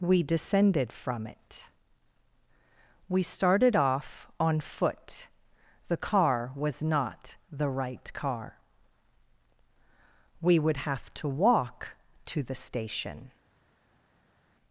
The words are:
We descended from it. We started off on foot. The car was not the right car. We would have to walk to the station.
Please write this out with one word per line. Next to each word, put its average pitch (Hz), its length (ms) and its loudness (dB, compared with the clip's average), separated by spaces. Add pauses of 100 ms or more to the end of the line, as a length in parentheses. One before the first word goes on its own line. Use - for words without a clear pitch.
We 175 220 4
descended 165 680 2
from 113 360 -8
it. - 420 -16 (1400)
We 185 140 2
started 202 540 4
off 139 520 0 (120)
on 160 200 2
foot. - 680 -4 (640)
The 170 80 0
car 131 580 0
was 143 260 -2
not 147 540 -2 (160)
the 143 180 -2
right 131 440 -6
car. 117 420 -6 (1900)
We 170 160 6
would 151 200 2
have 135 380 -4
to - 120 -6
walk 147 680 0 (300)
to 147 160 -2
the 127 120 -6
station. - 760 -6 (1400)